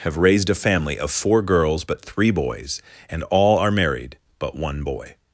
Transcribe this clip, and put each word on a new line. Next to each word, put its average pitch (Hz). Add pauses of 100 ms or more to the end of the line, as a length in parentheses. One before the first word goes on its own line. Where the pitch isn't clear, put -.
Have 80
raised 92
a 98
family 78
of 73
four 107
girls 85
but -
three 110
boys, 64 (280)
and 80
all 101
are 98
married 71 (220)
but 69
one 73
boy. 67 (180)